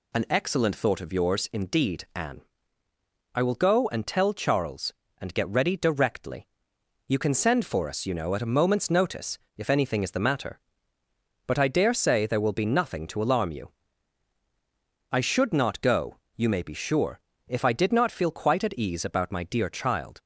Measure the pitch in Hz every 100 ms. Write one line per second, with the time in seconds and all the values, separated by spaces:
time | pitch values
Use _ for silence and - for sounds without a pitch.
0 | _ 117 - - - 139 110 92 110 92
1 | 90 92 87 101 - 107 92 160 120 82
2 | - 90 76 65 _ _ _ _ _ _
3 | _ _ _ - 123 123 185 220 254 113
4 | - 185 196 208 - 107 80 67 - -
5 | _ _ 92 95 87 110 151 190 165 139
6 | 127 - - 64 - _ _ _ _ _
7 | - 131 151 135 233 247 190 98 76 -
8 | - 85 82 98 117 131 180 202 - 170
9 | 185 - - - _ - 104 143 135 110
10 | 90 92 113 139 - - _ _ _ _
11 | _ _ _ _ - 127 139 139 208 240
12 | - 117 107 107 107 101 107 147 175 78
13 | 80 104 113 127 92 71 - _ _ _
14 | _ _ _ _ _ _ _ _ _ _
15 | _ 131 127 - 254 151 117 - 127 104
16 | 69 - _ - 113 95 85 76 - 151
17 | 92 62 _ _ - 123 131 117 185 233
18 | 233 - 175 - 147 175 214 - 104 85
19 | 92 95 90 92 87 120 90 - 131 98
20 | 60 -